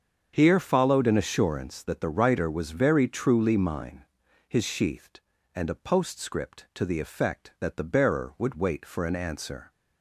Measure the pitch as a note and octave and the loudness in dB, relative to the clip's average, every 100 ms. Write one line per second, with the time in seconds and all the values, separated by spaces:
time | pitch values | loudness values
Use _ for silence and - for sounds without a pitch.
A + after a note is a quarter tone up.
0 | _ _ _ - D#3 F#3 - D3+ C3 C#3 | _ _ _ 4 6 6 2 2 4 4
1 | A#2+ G#2+ - - F2+ C#2+ C2 - - D#2+ | 4 2 2 0 0 0 -8 -10 -8 -4
2 | E2+ D#2+ B2 A#2 E2 D#2 D#2 D#2+ C3+ D#3+ | -4 0 0 2 -2 -4 -6 0 2 4
3 | B2 - - A#2+ A2+ A2 F2+ D2 B1 - | 2 0 2 4 4 2 0 -2 -10 -18
4 | _ _ _ _ _ B2 - - F2+ B1 | _ _ _ _ _ -2 -2 -2 -4 -4
5 | - - _ _ _ F2+ E2 - - F#3 | -18 -20 _ _ _ -6 -6 -6 0 0
6 | E3+ - - D#2+ C#2 - - - F#2 E2 | 0 -10 -8 -6 -8 -12 -20 -6 -2 -2
7 | D2 - A2+ - - _ E2+ - E2 C3 | -4 -4 -4 -4 -16 _ -8 -6 -2 2
8 | C3+ D2 B1+ - A#2+ D#2 F#2 D2 - - | 2 0 -6 -6 -6 -2 -4 -4 -8 -6
9 | E2+ F2+ F2 D2+ - C2 - _ _ _ | -4 -4 -6 -8 -10 -12 -14 _ _ _